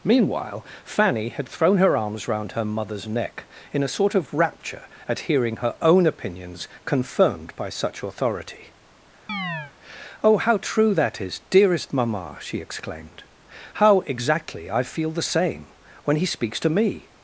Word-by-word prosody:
Meanwhile 240 +4 +1 0.2
Fanny 120 - +1
had 135 +2 -7
thrown 185 +4 +3
her 190 +1 +5
arms 105 -1 -3
round 105 -3 -3
her 115 -1 -2
mother's 105 0 -5
neck 115 +2 -5 0.3
in 140 - 0
a 135 - -2
sort 200 +1 +2
of 170 -9 0
rapture 165 +1 -2 0.2
at - - -3
hearing 120 -5 +1
her 120 -1 -2
own 175 +2 +7
opinions 90 - -5 0.2
confirmed 130 -3 +1
by - - -6
such - - -4
authority. - - -5 1.5
"Oh, 215 -1 +7
how 230 -1 +3
true 220 +1 +2
that - - 0
is, 95 -2 -6
dearest 190 -5 +5
mamma!" 115 -9 -2
she - - -6
exclaimed; 80 +2 -10 0.5
"how 210 -2 +7
exactly 150 +4 -2
I 125 - +1
feel 160 +4 -4
the 165 0 -3
same 160 - 0 0.3
when 145 +1 +2
he 180 +4 0
speaks 115 -9 -2
to 160 - +2
me! 210 +7 0
140 Hz, 155 wpm, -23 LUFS, 110-185 Hz, 1.5 s, own